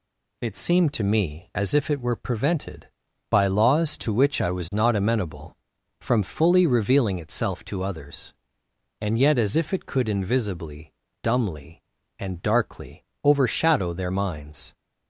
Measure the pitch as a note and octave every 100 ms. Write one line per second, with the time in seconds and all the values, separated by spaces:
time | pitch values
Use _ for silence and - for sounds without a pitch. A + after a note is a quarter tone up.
0 | _ _ _ _ A#2+ - - F3+ E3 -
1 | G2+ A2 E2 D2+ - G#2 G2+ D3 - C#3+
2 | A#2+ A#2 - A2+ C#3 E3+ - D2 - _
3 | _ _ _ G#2 G2+ G2 A2+ D3+ D#3+ -
4 | - G#2 C#3+ - F2+ F2+ F2 G#2 A#2 A2
5 | G2+ A2+ F2 D2 E2 _ _ _ _ _
6 | - A2+ G2 - E3 F3+ F3 B2 G#2+ C#3
7 | A2+ F#2 D#2+ - A2 F#2 - G2 F#2+ E2
8 | C#2+ - - _ _ _ _ _ _ _
9 | G#2+ A2+ C#3 C3+ G#2+ B2+ D#3+ F#3 - C3+
10 | A2 G2+ F#2 B2+ G#2 E2+ D#2+ D2+ D#2 _
11 | _ _ A#2 B2 G#2+ D2+ E2 F2 _ _
12 | _ - G2 F2 G#2+ A#2 - - D2+ D2+
13 | _ _ C#3+ C#3+ B2+ - E3 C#3 F2+ F2
14 | F#2 F#2+ G2 D#2 D2+ - - _ _ _